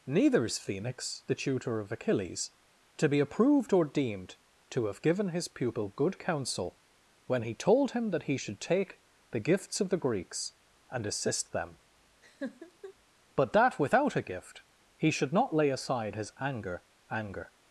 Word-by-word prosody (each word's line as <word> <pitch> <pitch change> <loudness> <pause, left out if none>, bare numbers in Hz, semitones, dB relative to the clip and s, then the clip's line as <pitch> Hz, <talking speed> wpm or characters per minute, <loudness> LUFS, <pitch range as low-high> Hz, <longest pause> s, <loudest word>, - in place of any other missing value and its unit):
Neither 225 - +5
is - - -1
Phoenix, 120 +6 -6
the 135 - +1
tutor 125 -4 -2
of 105 0 -9
Achilles, 115 - -1 0.5
to 155 - +4
be 145 -1 +3
approved 220 - +4
or 180 -4 +6
deemed 120 -11 -3 0.3
to - - 0
have 100 -2 -6
given 180 +6 +2
his 175 -1 -2
pupil 115 -5 -3
good 140 - 0
counsel 150 - -3 0.5
when 125 -2 0
he 115 +1 -5
told 260 - +4
him 235 -3 -1
that 160 -3 -1
he 140 -3 -1
should 105 -5 -7
take 185 +3 0 0.3
the 120 - -2
gifts 180 - +1
of 205 - +1
the 190 - +2
Greeks - - -3 0.4
and - - -4
assist - - -1
them; - - -5 1.6
but - - +3
that - - +6
without - - +4
a - - +1
gift - - -11 0.3
he 155 - +3
should 150 -2 0
not - - +3
lay 155 -2 +5
aside 125 -6 -2
his 105 -1 -6
anger 110 -10 -5 0.2
anger. 105 -4 -6
140 Hz, 165 wpm, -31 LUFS, 110-175 Hz, 1.6 s, or